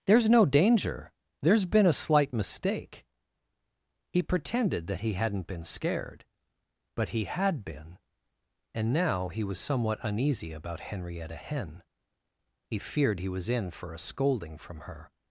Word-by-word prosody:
"There's 220 +2 +6
no 230 -2 +8
danger. 185 - +3 0.3
There's 190 +6 +5
been 210 +3 +5
a 175 - +6
slight 145 -3 +4
mistake." 105 -5 -2 1.1
He 180 - +2
pretended 180 - -1
that 100 -1 -4
he 110 -1 -1
hadn't 100 -2 -2
been 85 -4 -8
scared. 80 - -3 0.7
But - - -2
he 110 -2 -2
had 180 - -1
been. 80 +1 -13 0.7
And 110 0 -1
now 110 - 0
he 110 +5 -4
was 100 -2 -2
somewhat 115 -6 0
uneasy 110 - -1
about 80 +2 -8
Henrietta 85 -4 -8
Hen. 90 - -7 0.8
He 110 - -5
feared 135 -5 0
he 95 +2 -4
was 95 +2 -4
in 120 -6 -1
for 85 0 -11
a 80 - -10
scolding 115 - 0
from 80 -1 -14
her. - - -14
110 Hz, 150 wpm, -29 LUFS, -, 1.1 s, no